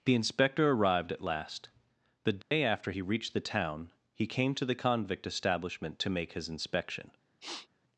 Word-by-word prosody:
The 130 - +7
Inspector 135 +6 +4
arrived 95 - +4
at - - -6
last. - - -4 0.5
The 110 - +3
day 145 +11 +1
after 105 -6 +1
he 95 0 -3
reached 110 +4 -1
the - - 0
town, 85 -5 -3 0.2
he 110 - -1
came 130 +5 +1
to 140 - -1
the 125 -1 +1
convict 115 -8 0
establishment - - -2
to 100 - +1
make 85 -3 -2
his 85 -2 -5
inspection. 80 -2 -4
110 Hz, 165 wpm, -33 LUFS, 90-130 Hz, 0.5 s, The